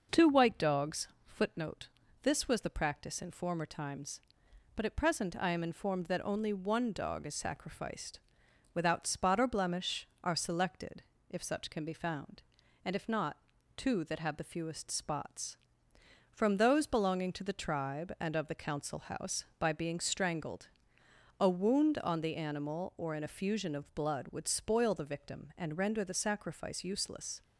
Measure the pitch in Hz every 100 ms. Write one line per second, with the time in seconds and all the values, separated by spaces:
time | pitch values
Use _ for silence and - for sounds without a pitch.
0 | _ - 330 277 247 - 156 143 147 -
1 | - _ - - 214 - 156 - - _
2 | _ - 262 302 - 233 165 - 151 143
3 | - - 175 - 180 170 151 - 143 139
4 | 147 - _ _ _ - _ - 214 -
5 | 311 320 190 - 180 170 170 165 202 185
6 | 175 180 - 208 214 202 185 226 247 180
7 | 80 80 147 - - - 160 - - -
8 | - - _ _ _ _ _ 170 170 170
9 | - - 190 196 254 214 180 175 - -
10 | - _ 180 160 - 170 185 - - -
11 | - _ _ 180 - - - - 156 156
12 | 170 151 - - _ _ _ _ - 185
13 | - 226 151 - _ _ _ - 262 220
14 | 156 156 160 147 160 170 160 151 - -
15 | - 147 - - - - _ _ _ _
16 | - - _ - 214 196 233 294 294 247
17 | 196 185 185 - 190 - - 147 135 139
18 | 180 - 165 156 151 160 - 147 - -
19 | - - 190 - - _ 160 156 165 170
20 | - - 185 165 135 92 - _ _ _
21 | - - - _ 196 180 208 277 302 294
22 | - 165 160 160 156 147 147 156 185 -
23 | 165 151 151 - 190 220 185 143 147 -
24 | 151 139 - - - - - 220 240 180
25 | 147 143 - - 147 - 165 156 202 220
26 | 190 175 214 208 - - - - 180 208
27 | - - - - _